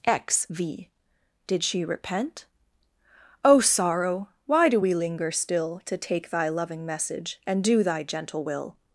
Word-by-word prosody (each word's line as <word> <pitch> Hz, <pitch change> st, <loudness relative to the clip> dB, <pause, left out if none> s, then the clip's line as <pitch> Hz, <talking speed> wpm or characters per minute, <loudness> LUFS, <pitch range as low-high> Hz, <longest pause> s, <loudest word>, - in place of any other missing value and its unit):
X -, -, +2 dB
V. 175 Hz, -1 st, -7 dB, 0.6 s
Did 185 Hz, -2 st, -1 dB
she 175 Hz, +1 st, 0 dB
repent? 195 Hz, -, -5 dB, 1.0 s
O 280 Hz, 0 st, +10 dB
Sorrow! 180 Hz, -2 st, +2 dB, 0.2 s
Why 320 Hz, +3 st, +5 dB
do 230 Hz, -, +4 dB
we 190 Hz, -3 st, +2 dB
linger 170 Hz, -1 st, -3 dB
still 170 Hz, +1 st, -2 dB
To 185 Hz, -, -4 dB
take 175 Hz, -2 st, -5 dB
thy 165 Hz, -2 st, -1 dB
loving 165 Hz, 0 st, -6 dB
message, 160 Hz, +1 st, -5 dB
And 190 Hz, 0 st, 0 dB
do 225 Hz, 0 st, +5 dB
thy 165 Hz, -5 st, -1 dB
gentle 155 Hz, +1 st, -6 dB
will? 145 Hz, -1 st, -7 dB
175 Hz, 150 wpm, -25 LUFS, 165-190 Hz, 1.0 s, O